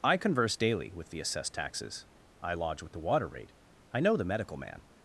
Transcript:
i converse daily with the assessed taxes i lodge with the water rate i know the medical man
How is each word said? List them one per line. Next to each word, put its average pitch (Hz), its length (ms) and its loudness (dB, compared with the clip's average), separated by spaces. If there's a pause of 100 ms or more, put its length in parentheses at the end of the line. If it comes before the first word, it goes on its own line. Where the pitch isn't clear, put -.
i 160 140 6
converse 131 400 4
daily 98 400 2
with 82 140 -10
the 82 100 -8
assessed - 360 -4
taxes - 520 -6 (340)
i 87 140 -2
lodge 82 300 -2
with 85 100 -14
the 85 80 -10
water 101 260 2
rate 62 280 -12 (400)
i 123 80 2
know 208 160 4
the 101 80 0
medical 92 320 -2
man 50 240 -12 (240)